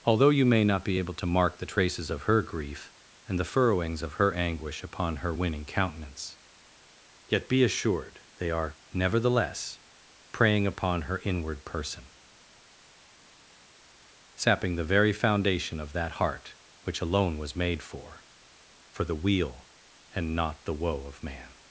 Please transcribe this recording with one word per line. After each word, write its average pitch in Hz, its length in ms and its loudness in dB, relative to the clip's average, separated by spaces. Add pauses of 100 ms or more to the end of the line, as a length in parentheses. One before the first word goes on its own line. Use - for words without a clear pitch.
Although 120 260 6
you 139 160 4
may 113 180 6
not 101 200 2
be 92 160 0
able 90 160 -4
to - 120 -6
mark 90 320 2
the 92 80 -6
traces 90 460 -2
of 76 140 -6
her 107 180 4
grief 73 500 -8 (360)
and 95 100 -2
the 90 60 0
furrowings 87 580 2
of 76 120 -8
her 101 180 4
anguish 82 520 -4
upon 82 340 -4
her 85 160 -2
winning 80 320 -2
countenance, 78 720 -6 (920)
yet 101 200 -2
be 131 160 4
assured 98 560 -2 (160)
they 87 140 -4
are 82 280 -2 (140)
nevertheless 104 840 0 (560)
preying 107 320 4
upon 92 360 0
her 90 220 -4
inward 80 400 -2
person, - 460 -8 (2250)
sapping 95 420 2
the 82 80 -2
very 101 280 4
foundation 98 680 0
of 76 140 -8
that 82 180 -2
heart 73 420 -4 (300)
which 87 160 -4
alone 87 380 2
was 73 180 -8
made 87 260 -2
for - 420 -16 (680)
for - 140 -4
the 82 100 -4
weal 80 520 0 (480)
and 82 220 -2
not 80 300 -2
the 82 80 -2
woe 76 320 -4
of 71 160 -14
man. 69 340 -12 (140)